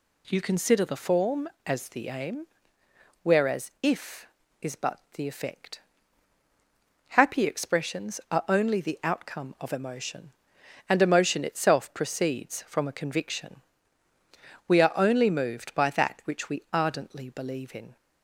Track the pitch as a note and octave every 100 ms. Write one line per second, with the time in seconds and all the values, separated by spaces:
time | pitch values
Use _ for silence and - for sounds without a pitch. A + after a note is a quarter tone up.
0 | _ _ - F#3+ - F#3 - A3+ F3+ C3+
1 | - F3+ G3+ C#4+ D4 _ - C3+ - B2
2 | A2+ C3 C#3 C4 E4 _ _ _ _ _
3 | _ _ E3+ D#3+ C3+ C3 - _ C#4+ C4
4 | - - - _ _ _ D#3 - C#3+ -
5 | _ - C#3+ - - - - - _ _
6 | _ _ _ _ _ _ _ _ _ _
7 | _ - C#4 C#4 F3+ - - E3+ - F#3
8 | G#3 - _ E3 - F#3+ A3 G#3 D#3+ -
9 | D#3+ F3 - - C3+ - C3+ C3+ C3 B2+
10 | - - - _ _ _ - - - F#3+
11 | F#3 F3 F#3 D3+ C#3+ - - C#3+ - -
12 | D3 - E3+ B2+ - - - - C#3+ -
13 | C#3+ D3 - - - - _ _ _ _
14 | _ _ _ _ - - - F3 D#3+ -
15 | G3 B3 A#3 D#3 B2+ A#2 - - C#3 D3+
16 | C3+ - - D3 - C#3+ _ E3 D#3+ C#3+
17 | C3 D3 B2+ B2+ C3 C3 C3 A2+ A#2+ B2
18 | _ _